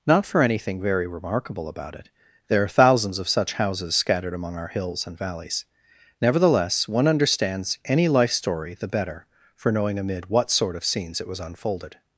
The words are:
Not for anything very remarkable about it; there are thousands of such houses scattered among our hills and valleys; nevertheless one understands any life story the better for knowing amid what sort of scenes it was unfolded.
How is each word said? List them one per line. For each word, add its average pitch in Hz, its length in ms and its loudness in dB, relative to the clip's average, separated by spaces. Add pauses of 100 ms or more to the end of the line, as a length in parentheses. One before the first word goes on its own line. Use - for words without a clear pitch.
Not 175 200 4
for - 160 2
anything 110 400 0
very 95 260 0
remarkable 87 600 -6
about 76 280 -10
it; - 140 -16 (380)
there 104 160 4
are 101 40 0
thousands 110 520 6
of 92 100 -6
such - 240 0
houses 92 420 -2
scattered 90 380 0
among 87 240 -8
our 85 100 -8
hills 90 400 -6
and 85 100 -14
valleys; 85 480 -6 (560)
nevertheless 123 680 2
one 120 180 2
understands 107 800 0
any 160 240 2
life 123 220 4
story 82 420 -4
the 101 140 -8
better 90 400 -6 (280)
for - 160 0
knowing 104 280 0
amid 95 280 -6
what 113 240 2
sort 92 240 0
of 85 100 -8
scenes 85 360 -2
it - 60 -10
was 90 120 -8
unfolded. 87 600 -8 (180)